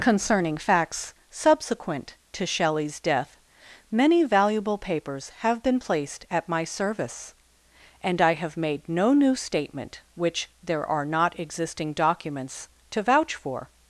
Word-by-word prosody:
Concerning 200 -8 +3
facts 165 -1 +1 0.2
subsequent 310 -1 +1
to 185 - -4
Shelley's 155 -4 0
death, - - -1 0.5
many 305 +9 +6
valuable 210 -3 +3
papers 150 -7 -6
have 230 0 +1
been 255 +1 +2
placed 165 - -3
at 170 -3 -1
my 165 -1 -1
service, 195 +6 -5 0.7
and 185 -1 0
I 165 -1 +6
have 165 0 -7
made 155 -1 -3
no 195 +10 +3
new 270 -2 +5
statement 140 - -5
which 170 -1 -2
there 170 -4 -3
are 150 -1 -1
not 165 +3 +1
existing 160 -1 -5
documents 155 -4 -2 0.2
to 220 - -2
vouch 285 +9 +4
for. - - -8
170 Hz, 135 wpm, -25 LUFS, 155-215 Hz, 0.7 s, many